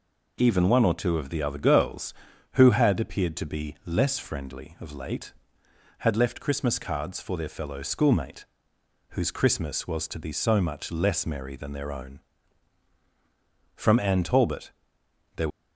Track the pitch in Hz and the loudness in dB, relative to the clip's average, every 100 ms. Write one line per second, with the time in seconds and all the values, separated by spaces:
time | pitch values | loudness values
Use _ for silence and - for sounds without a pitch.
0 | _ _ _ - 123 92 90 123 104 - | _ _ _ 2 4 6 4 6 4 2
1 | 92 82 71 80 73 71 123 143 62 - | 0 0 -2 -4 -4 0 4 4 4 -6
2 | - - - _ _ - 127 110 113 95 | -12 -14 -20 _ _ 6 6 8 2 2
3 | - - 87 80 76 78 76 - - 85 | -2 -2 -2 -2 -6 -4 -6 -8 -2 0
4 | 139 - - 73 67 65 69 - 80 71 | 0 -2 -8 -8 -8 -12 -14 -14 -12 -10
5 | 69 120 - - _ _ _ _ _ _ | -6 -6 -8 -20 _ _ _ _ _ _
6 | 117 107 117 - - 135 123 - - 73 | 0 2 0 0 -4 0 0 -2 -4 -4
7 | 82 - - 85 78 - 76 71 69 - | -4 -8 -6 -4 -4 -6 -8 -6 -8 2
8 | 147 95 69 - - _ _ _ _ _ | 4 4 0 -12 -20 _ _ _ _ _
9 | _ - 87 - 131 - 78 - - 80 | _ -4 -4 2 0 2 -4 -6 -6 -6
10 | - 82 80 - - 107 85 71 - 82 | -6 -8 -8 -4 0 2 0 -4 -8 0
11 | 95 - 82 71 67 67 71 71 71 69 | 0 0 -4 -6 -8 -10 -8 -6 -6 -8
12 | 65 69 _ _ _ _ _ _ _ _ | -10 -16 _ _ _ _ _ _ _ _
13 | _ _ _ _ _ _ _ _ - 110 | _ _ _ _ _ _ _ _ 2 4
14 | 101 92 87 131 98 80 - _ _ _ | 4 0 4 2 2 -2 -8 _ _ _
15 | _ _ _ - 78 _ _ | _ _ _ -4 -4 _ _